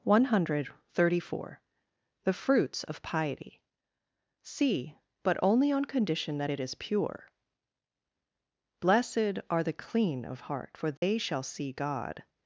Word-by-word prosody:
One 215 +5 +7
hundred 160 - +2 0.3
thirty 175 0 +3
four - - -9 0.6
The 190 - +3
Fruits 270 +7 +2
of 155 - -9
Piety 160 -4 -3 0.8
see, 175 - -1 0.3
but 180 -2 +2
only 245 +9 +6
on 280 0 +2
condition 170 - -1
that 145 0 -1
it 140 -1 -2
is 130 -1 -3
pure:" 205 - -3 1.5
Blessed 210 +2 +3
are 165 -1 +3
the 165 -1 -1
clean 165 - -1
of 130 +2 -11
heart: 140 -4 -7
for 155 - -2
they 175 +9 0
shall 225 -12 -1
see 135 0 -6
God." 140 0 -5
170 Hz, 135 wpm, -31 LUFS, 145-215 Hz, 1.5 s, One